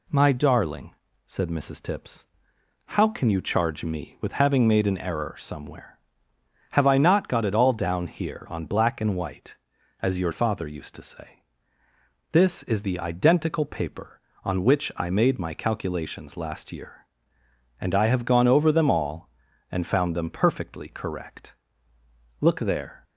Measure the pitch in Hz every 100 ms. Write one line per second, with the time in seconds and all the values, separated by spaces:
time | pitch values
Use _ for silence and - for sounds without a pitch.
0 | _ 143 143 131 147 123 82 73 - _
1 | _ _ _ - 85 82 - 80 - 76
2 | - - _ _ _ _ _ _ - -
3 | 220 214 120 95 - - 82 78 82 78
4 | 71 _ 107 - 143 139 113 107 104 98
5 | 90 78 76 - - 78 73 73 - _
6 | _ _ _ _ _ _ _ - 135 135
7 | 156 196 - 120 107 104 131 110 90 90
8 | 87 - 85 - - 85 78 101 113 -
9 | 110 90 80 64 - - _ _ _ _
10 | 98 92 90 - 117 101 78 73 - -
11 | - - - _ _ _ _ _ _ _
12 | _ _ _ 160 185 - - 107 101 87
13 | 85 85 147 175 165 - 147 - 82 -
14 | - - _ _ - 95 98 143 - -
15 | 87 95 123 127 82 78 113 107 95 87
16 | 80 - 76 - 80 78 - 76 - -
17 | _ _ _ _ _ _ _ _ 98 95
18 | 113 123 120 123 123 139 156 151 151 82
19 | 73 80 _ _ _ _ _ 92 87 98
20 | 90 85 82 - 175 - - - 78 -
21 | 85 76 - - - _ _ _ _ _
22 | _ _ _ _ 156 170 107 80 69 -
23 | _